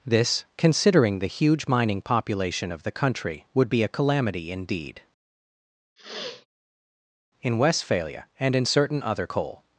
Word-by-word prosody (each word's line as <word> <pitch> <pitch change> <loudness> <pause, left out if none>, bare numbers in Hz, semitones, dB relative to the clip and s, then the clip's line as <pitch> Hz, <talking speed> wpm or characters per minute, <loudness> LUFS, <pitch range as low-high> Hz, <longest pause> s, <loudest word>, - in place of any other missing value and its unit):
This, 115 -2 +2
considering 160 - +5
the 95 - -2
huge 155 +6 +1
mining 115 -6 +1
population 95 -6 -2
of 80 -3 -10
the - - -5
country, - - -3
would 130 0 +3
be 120 -3 +2
a 105 - 0
calamity 120 - -1
indeed. 90 -7 -7 2.4
In 115 -3 -1
Westphalia, 165 +6 0
and 135 -1 +1
in 130 -1 +2
certain 145 +3 +2
other 110 -3 -3
coal - - -6
120 Hz, 130 wpm, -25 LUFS, 95-140 Hz, 2.4 s, considering